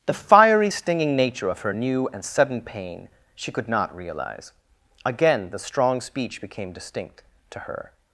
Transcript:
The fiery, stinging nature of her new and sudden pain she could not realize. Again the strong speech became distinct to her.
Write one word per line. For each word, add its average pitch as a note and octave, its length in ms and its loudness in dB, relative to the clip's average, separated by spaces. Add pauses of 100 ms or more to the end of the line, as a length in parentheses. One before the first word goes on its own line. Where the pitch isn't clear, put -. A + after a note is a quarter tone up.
The - 60 0
fiery, G#3+ 580 6
stinging E3 460 0
nature B2+ 340 0
of F2+ 120 -2
her G2+ 140 -4
new B2+ 420 -2
and G2 100 -10
sudden C3 380 0
pain F#2 480 -12 (260)
she - 160 -10
could A2+ 180 -6
not G#2 260 0
realize. D2+ 560 -10 (540)
Again B2+ 460 2
the - 80 -10
strong B2+ 420 0
speech A#2+ 400 -8
became G2 320 -10
distinct - 500 -12 (280)
to - 100 -12
her. - 300 -12 (220)